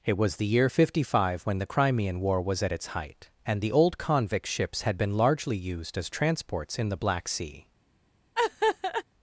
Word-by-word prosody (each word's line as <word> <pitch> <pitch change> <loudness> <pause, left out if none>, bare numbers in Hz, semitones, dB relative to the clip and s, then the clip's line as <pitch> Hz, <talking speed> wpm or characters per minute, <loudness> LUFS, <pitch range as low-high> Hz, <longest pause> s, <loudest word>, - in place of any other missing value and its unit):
"'It 105 -4 +1
was 105 -3 +1
the 105 - -1
year 120 +5 +5
fifty 155 +1 +3
five 90 -3 +1
when 105 -3 -2
the 100 - -3
Crimean 110 -8 +1
war 95 -1 +1
was 95 0 -2
at - - 0
its - - -5
height, - - -9 0.2
and 105 -1 -1
the 110 0 -1
old 165 +5 +5
convict 140 - 0
ships - - -2
had 105 -4 -1
been 100 -1 -1
largely 125 +1 +3
used 90 -3 -7
as 95 -2 -4
transports 135 - -2
in 110 -4 -1
the 100 - -4
Black 95 -4 -2
Sea. - - -6
105 Hz, 190 wpm, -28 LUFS, 95-130 Hz, 0.2 s, year